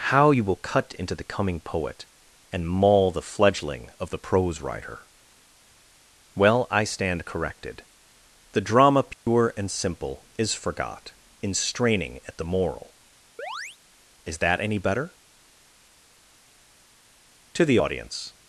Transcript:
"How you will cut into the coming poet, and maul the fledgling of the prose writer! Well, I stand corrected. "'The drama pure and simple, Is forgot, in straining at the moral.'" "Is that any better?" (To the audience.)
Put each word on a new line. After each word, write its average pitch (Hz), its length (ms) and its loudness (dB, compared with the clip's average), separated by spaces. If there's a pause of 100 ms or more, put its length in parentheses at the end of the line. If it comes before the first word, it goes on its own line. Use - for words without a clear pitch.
"How 143 260 6
you 131 140 4
will 95 260 -2
cut - 260 -2
into 92 180 -6
the - 140 -8
coming 92 320 -2
poet, 73 460 -6 (480)
and 85 160 -4
maul 95 420 6
the 82 100 -4
fledgling 73 800 0
of 92 120 -8
the - 80 -8
prose 90 440 0
writer! 58 460 -10 (1300)
Well, 110 340 6
I 104 160 2
stand 90 400 -4
corrected. - 580 -10 (720)
"'The 107 80 2
drama 131 420 4
pure 117 540 0
and 101 140 -4
simple, 73 560 -6 (100)
Is 110 160 -2
forgot, 73 600 -8 (280)
in 98 140 -4
straining 90 720 -2
at - 100 -18
the 85 80 -8
moral.'" 85 480 -2 (1300)
"Is 82 140 -10
that 87 240 2
any 107 160 -2
better?" 104 360 -2 (2500)
(To 170 140 4
the 127 120 6
audience.) 69 600 -2 (140)